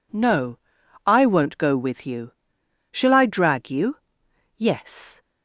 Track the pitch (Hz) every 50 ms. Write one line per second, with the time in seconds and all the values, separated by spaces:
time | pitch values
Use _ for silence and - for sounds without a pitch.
0 | _ _ - 208 233 247 202 147 127 123 117 _ _ _ _ _ _ _ _ -
1 | _ 202 214 247 269 247 196 170 143 - - - 160 147 139 131 123 131 123 -
2 | - 135 123 120 117 120 _ _ _ _ _ _ _ _ _ _ _ _ - -
3 | - 254 262 269 269 226 - 185 180 160 139 127 - - 135 135 180 240 302 _
4 | _ _ _ _ _ _ _ _ _ _ _ _ 220 226 165 - - - - -
5 | - - - _ _ _ _ _